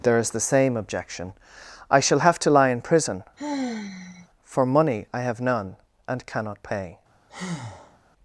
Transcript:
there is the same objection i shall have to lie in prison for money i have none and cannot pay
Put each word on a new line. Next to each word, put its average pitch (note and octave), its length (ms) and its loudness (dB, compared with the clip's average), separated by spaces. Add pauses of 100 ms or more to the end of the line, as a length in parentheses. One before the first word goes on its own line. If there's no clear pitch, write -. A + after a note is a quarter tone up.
there A#2 140 4
is A2+ 140 0
the A2+ 80 -4
same C3+ 380 2
objection F#2+ 560 -8 (560)
i C3+ 100 6
shall C#3+ 200 4
have E3 200 4
to - 100 2
lie C#3 200 6
in A#2+ 120 -2
prison A#2+ 420 0 (1200)
for C3 240 0
money C3 460 2
i B2+ 80 -4
have B2 200 -4
none A2 360 -2 (320)
and B2+ 180 -6
cannot A2 360 -8
pay F#2+ 360 -8 (1300)